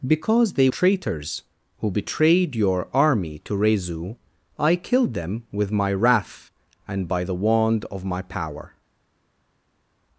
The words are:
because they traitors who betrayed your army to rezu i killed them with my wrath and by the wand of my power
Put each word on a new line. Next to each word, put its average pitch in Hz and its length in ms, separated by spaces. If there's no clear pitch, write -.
because 185 480
they 135 140
traitors 131 760
who 107 100
betrayed 156 680
your 92 360
army 110 520
to 107 100
rezu 98 640
i 156 160
killed 185 400
them 95 380
with 101 180
my 101 220
wrath 107 580
and 98 180
by 90 160
the 90 120
wand 110 540
of 95 140
my 92 200
power 78 520